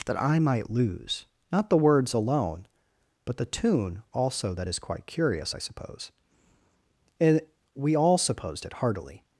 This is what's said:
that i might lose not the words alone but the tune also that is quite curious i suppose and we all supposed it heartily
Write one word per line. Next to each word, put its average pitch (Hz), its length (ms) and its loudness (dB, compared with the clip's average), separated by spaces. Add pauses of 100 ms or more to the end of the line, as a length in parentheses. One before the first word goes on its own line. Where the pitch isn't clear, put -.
that 104 160 -4
i 151 180 2
might 135 320 0
lose 110 560 -2 (260)
not - 180 0
the 170 80 6
words 147 360 4
alone 107 520 0 (600)
but - 120 -6
the 127 80 -4
tune 110 640 0
also 123 420 -2
that 90 160 -4
is 87 120 -6
quite - 260 -8
curious 104 480 -2
i - 60 -8
suppose - 540 -12 (1080)
and 160 220 6 (320)
we 147 220 0
all 170 220 6
supposed - 460 -4
it - 100 -12
heartily 92 520 -4 (140)